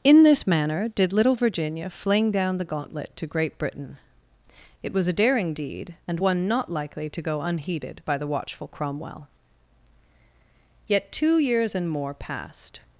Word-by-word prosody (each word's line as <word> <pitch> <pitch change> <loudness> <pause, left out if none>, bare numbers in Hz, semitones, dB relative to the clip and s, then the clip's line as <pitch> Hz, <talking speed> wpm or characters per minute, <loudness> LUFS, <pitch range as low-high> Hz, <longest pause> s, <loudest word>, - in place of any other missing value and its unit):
In 300 +3 +11
this 300 -6 +7
manner 160 +3 +2
did 195 -5 +1
little 230 +5 +5
Virginia 165 -8 -1
fling 205 +4 +2
down 185 -2 0
the 185 - -3
gauntlet 150 -1 -7
to 165 - -4
Great 160 0 -2
Britain. 140 -1 -6 0.8
It - - -7
was 190 -2 +1
a 180 - +2
daring 210 -4 +3
deed, 150 +3 -8
and 170 -1 -3
one 185 0 +1
not 240 +2 0
likely 150 -1 -5
to 170 - -6
go 155 -2 -3
unheeded 170 -1 -5
by 145 -2 0
the 145 - -5
watchful 145 -1 -5
Cromwell. 145 0 -7 1.6
Yet 200 -1 +1
two 320 +2 +3
years 235 -7 +2
and 175 -3 -2
more 145 -2 -3
passed. 140 - -9
175 Hz, 160 wpm, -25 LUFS, 155-210 Hz, 1.6 s, In